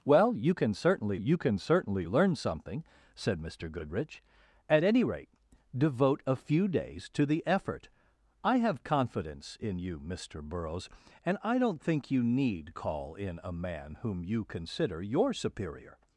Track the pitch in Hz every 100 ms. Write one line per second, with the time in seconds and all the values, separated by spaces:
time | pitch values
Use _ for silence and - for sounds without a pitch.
0 | 123 151 226 170 131 185 127 101 165 190
1 | 104 98 107 175 139 101 - 175 - 98
2 | 85 120 196 151 107 80 76 127 - _
3 | _ - - 87 80 - 82 82 76 90
4 | 156 - _ _ _ _ - 156 180 240
5 | 165 76 - _ _ _ _ 127 151 120
6 | 135 151 - 131 - 151 202 143 64 82
7 | - - 143 156 - 185 - - - _
8 | _ _ _ _ 196 254 226 156 - 147
9 | 123 113 80 71 - - 113 90 90 78
10 | 76 90 - 82 76 87 82 87 - -
11 | - - 170 190 208 247 247 165 - 156
12 | - 131 120 127 135 90 76 - 95 76
13 | 69 80 98 85 92 85 90 80 73 -
14 | 117 90 87 113 101 92 85 - 147 82
15 | 101 139 269 - - - 92 73 - -
16 | _